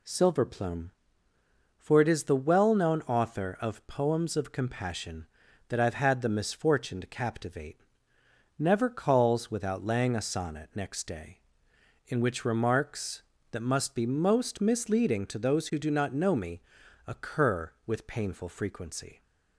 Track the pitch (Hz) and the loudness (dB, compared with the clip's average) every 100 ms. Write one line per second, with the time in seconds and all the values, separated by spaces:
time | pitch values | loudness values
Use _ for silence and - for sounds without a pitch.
0 | - - 180 160 123 - 95 85 85 _ | -8 2 4 4 -2 -2 -6 -6 -10 _
1 | _ _ _ _ _ _ _ _ - 151 | _ _ _ _ _ _ _ _ 4 6
2 | 151 156 - 135 135 180 214 214 165 160 | 6 2 2 0 4 6 6 4 2 0
3 | - 117 110 - 95 95 117 - - - | 0 0 0 -2 -6 -4 -6 -6 -12 -2
4 | 143 160 165 156 135 - 123 - 92 82 | 0 0 0 -2 -4 -4 -4 -4 -6 -6
5 | - 80 80 _ _ _ _ 120 120 - | -10 -12 -14 _ _ _ _ 0 2 2
6 | 139 127 120 104 101 - 160 139 - 92 | 0 2 0 -2 -4 -2 2 2 0 -10
7 | 90 - 120 - 87 82 76 - _ _ | -10 -6 -6 -6 -12 -10 -14 -16 _ _
8 | _ _ _ _ _ - 156 202 254 - | _ _ _ _ _ -2 2 2 2 -2
9 | - 127 120 117 - 107 95 95 98 117 | 4 6 6 2 -2 -4 -4 -4 0 2
10 | 123 117 - 98 87 76 80 107 92 - | 2 0 -2 -4 -6 -8 -10 -8 -8 -8
11 | - 80 90 - _ _ _ _ _ _ | -8 -10 -12 -20 _ _ _ _ _ _
12 | - 123 123 123 120 113 120 127 147 - | -6 0 0 0 -2 2 4 2 0 -8
13 | - - _ _ _ 113 120 135 - - | -10 -12 _ _ _ -6 -2 -2 -2 -2
14 | 117 139 180 226 247 - 202 233 - 214 | -2 0 2 2 0 -2 0 0 0 0
15 | 226 104 98 110 123 151 - 151 151 147 | 2 0 -4 -4 0 0 0 -4 0 0
16 | 143 131 190 147 87 85 _ - - - | 0 0 2 0 -2 -10 _ -20 -20 -18
17 | - - - - 135 90 80 _ - 110 | -12 -12 -8 2 2 2 -6 _ -6 -6
18 | - 120 101 87 87 - 101 - 87 - | -4 -4 -4 -4 -10 -6 -6 -6 -12 -12
19 | - - _ _ _ | -14 -20 _ _ _